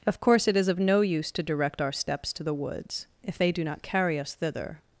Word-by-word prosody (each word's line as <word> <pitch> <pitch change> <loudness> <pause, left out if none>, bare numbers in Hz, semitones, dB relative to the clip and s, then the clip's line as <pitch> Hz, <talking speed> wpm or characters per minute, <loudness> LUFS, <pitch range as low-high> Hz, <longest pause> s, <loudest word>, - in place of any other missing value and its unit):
Of 210 - +1
course 235 -3 +5
it 210 -2 +4
is 195 -1 +3
of 185 -1 +1
no 195 +1 +5
use 165 -6 0
to 175 - -3
direct 150 -2 -1
our 140 -1 0
steps 140 +1 -3
to 165 - -9
the 155 -1 -2
woods, 145 -1 -6 0.2
if 190 -8 -8
they 175 -1 +4
do 175 -1 -3
not 150 -1 -6
carry 180 -6 +1
us 140 0 -6
thither. 160 +1 -6
165 Hz, 250 wpm, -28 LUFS, 150-190 Hz, 0.2 s, course